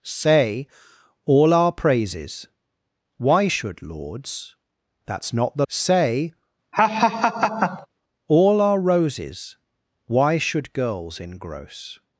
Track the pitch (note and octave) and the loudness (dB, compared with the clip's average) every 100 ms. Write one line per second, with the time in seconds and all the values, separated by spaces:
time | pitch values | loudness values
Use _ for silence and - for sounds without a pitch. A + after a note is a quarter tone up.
0 | - - D#3 D#3 A#2 A2 C#3 _ _ _ | -10 -2 4 4 4 -2 -10 _ _ _
1 | _ _ - C#3 D#3 E3+ F3 - D#3+ B2 | _ _ 4 6 6 6 2 2 2 2
2 | G2+ F2 D2 - - _ _ _ _ _ | -2 -8 -12 -14 -18 _ _ _ _ _
3 | _ _ B2 F3 G3+ - G#2 E2+ D#2+ D#2+ | _ _ 2 2 2 -2 -6 -10 -12 -10
4 | D2 A2+ C#3 - - _ _ _ _ _ | -10 -12 -12 -14 -14 _ _ _ _ _
5 | - G2 - A#2 A#2+ C#3+ C#3+ - - F#3 | -10 -8 -4 -2 -2 -2 -4 -2 2 2
6 | C#3 B2 E3 _ _ _ _ - G#3+ G#3+ | 2 0 -4 _ _ _ _ 0 0 2
7 | A3+ - A#3+ - G#3+ G#3+ F3+ - - _ | 0 2 -2 0 -4 0 -4 -4 -18 _
8 | _ _ _ D#3 G3 G#3 G3+ G3+ F3+ F3 | _ _ _ 4 4 4 2 2 2 2
9 | D#3+ B2 C#2+ F#2 - - _ _ _ _ | 0 -4 -12 -12 -18 -20 _ _ _ _
10 | - A#2+ D3 D#3+ - D#3+ C3 C3+ B2 F#2+ | -2 2 2 0 -2 -4 -6 -6 -4 -4
11 | E2+ - F2 F2+ F2 D2 D2+ - - - | -10 -12 -14 -12 -12 -12 -14 -18 -20 -20
12 | _ | _